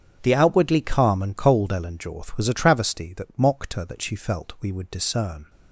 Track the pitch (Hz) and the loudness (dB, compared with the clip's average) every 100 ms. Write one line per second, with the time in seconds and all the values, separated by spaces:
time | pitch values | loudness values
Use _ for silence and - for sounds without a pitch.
0 | _ _ 127 127 165 185 165 160 - - | _ _ 0 4 4 4 2 0 2 4
1 | 120 95 98 98 139 120 98 95 85 85 | 4 2 -2 2 4 4 2 -4 -4 -10
2 | 87 78 - - 110 120 165 131 107 - | -10 -10 -8 -2 -2 2 4 4 2 -2
3 | 82 90 95 - 135 139 - - 85 60 | -10 -12 -12 0 0 0 -8 -8 -8 -8
4 | - 107 - 90 - - 101 92 90 90 | -8 -6 -4 -6 -8 -8 -6 -6 -8 -2
5 | - 117 101 78 73 _ _ | -2 0 -4 -8 -18 _ _